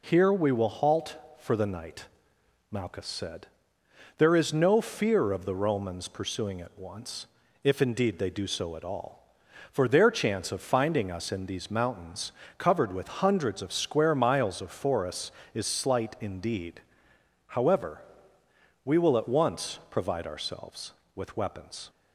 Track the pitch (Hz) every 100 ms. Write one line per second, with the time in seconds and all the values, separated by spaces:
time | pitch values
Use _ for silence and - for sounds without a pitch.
0 | - 170 190 202 151 120 110 - 147 160
1 | - - - - - 110 104 87 80 -
2 | - _ _ _ _ _ _ 101 90 -
3 | - - 87 82 - _ _ _ _ _
4 | - - 156 170 151 156 175 220 - -
5 | 214 214 110 95 95 92 104 101 98 90
6 | - - 101 - 104 92 87 - 92 101
7 | - - - _ _ _ 139 135 127 113
8 | 120 90 95 87 98 - 87 80 85 95
9 | - - _ _ _ - - - 123 143
10 | 226 - 113 98 - 95 - 131 147 156
11 | 92 87 - 98 92 92 - 107 123 101
12 | 85 90 - - - _ 175 175 113 92
13 | 85 - 190 196 131 95 92 - - 151
14 | 156 143 120 139 107 87 92 - 139 123
15 | 90 - - - - 113 - - 135 123
16 | 110 - 110 92 107 107 85 - _ _
17 | _ _ _ _ _ 123 131 190 85 76
18 | - - _ _ _ _ _ _ 131 160
19 | 170 117 110 135 156 80 - - - -
20 | 92 85 78 76 - - - - - _
21 | _ - 95 - 95 - - - - _
22 | _